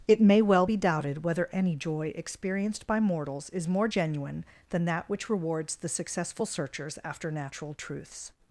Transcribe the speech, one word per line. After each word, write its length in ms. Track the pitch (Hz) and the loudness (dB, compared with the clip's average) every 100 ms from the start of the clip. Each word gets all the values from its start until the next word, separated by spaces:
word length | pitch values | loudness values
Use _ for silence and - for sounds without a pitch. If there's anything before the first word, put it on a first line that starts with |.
| - | 6
It 120 | 214 | 8
may 220 | 208 208 | 10 8
well 240 | 208 185 | 8 6
be 140 | 185 214 | 4 2
doubted 460 | 190 156 143 143 | 2 2 -2 -2
whether 260 | 170 165 175 | -2 0 -2
any 220 | 190 190 | 0 0
joy 380 | 147 165 156 156 | 0 -2 -2 -4
experienced 720 | - - - 190 196 208 214 - | -6 -12 -8 -4 -2 -2 -4 -2
by 140 | 220 | 0
mortals 480 | 214 165 143 139 - | 2 0 -2 -6 -6
is 180 | 185 165 | -6 -2
more 200 | 185 220 | 0 2
genuine 580 | 208 160 147 139 156 - - _ | 0 0 -2 -6 -8 -12 -20 _
than 140 | 175 | 0
that 240 | 170 165 - | 0 0 -4
which 200 | 202 - | -6 -2
rewards 480 | 208 165 160 156 - | -2 0 -4 -4 -6
the 120 | 170 | -6
successful 560 | - 170 - 175 - | -6 -4 -4 -6 -4
searchers 540 | 220 - 143 - 147 - | -4 -4 -6 -8 -10 -10
after 280 | 160 139 165 | -10 -8 -6
natural 440 | 156 139 - 151 | -6 -8 -10 -10
truths. 560 | 151 - 143 - - - _ _ | -10 -10 -10 -12 -16 -18 _ _